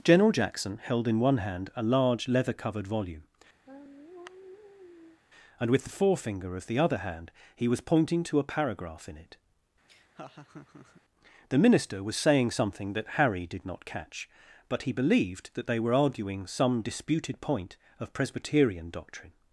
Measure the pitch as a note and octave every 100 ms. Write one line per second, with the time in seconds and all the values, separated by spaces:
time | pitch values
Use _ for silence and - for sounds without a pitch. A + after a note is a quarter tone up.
0 | - F3 G#3+ D#3+ A2+ - G2 G2+ - A#2+
1 | A#2 A2 B2+ C3+ G2 F2+ F#2+ - A2+ C3
2 | B2+ A#2 - B2 B2 A2+ A2+ G#2 F#2+ A2
3 | F#2 D#2 - _ - _ - C#4 C#4+ C#4
4 | D4+ F4+ F4+ F#4 F#4+ G4 G#4 G4+ F4+ E4+
5 | E4 _ _ - - _ A#2 C3 - -
6 | G3 F3+ A#2 G2 F#2 F#2 - A2+ E3 A2
7 | F#2+ E2 E2+ _ - _ A#2+ A#2+ - D#3+
8 | D#3+ E3+ E3+ D3 C#3 - C#3+ F#2 F2 D#2+
9 | - D#2 E2 - _ _ _ _ _ _
10 | _ - C3+ - C#3+ D#3 C#3 C#3+ - _
11 | _ _ _ - _ B2+ A#3 F#3 - G2
12 | G2+ - D#3+ C#3+ A#2+ - G#2+ - G2+ G2+
13 | - - C#3 F#2 E2+ F#2+ F#2+ - - -
14 | D#2+ - - _ - - _ B2 - B2+
15 | C#3 A#3+ F#2+ F2+ - - - A#2 A#2 B2+
16 | D3 C#3 G2 F#2+ F#2+ - B2+ A#2+ G#2+ -
17 | - D#3 - - - C3 F2 - _ _
18 | A2+ - C3+ - - D3+ C3 F2+ E2 E2
19 | - - E2 _ _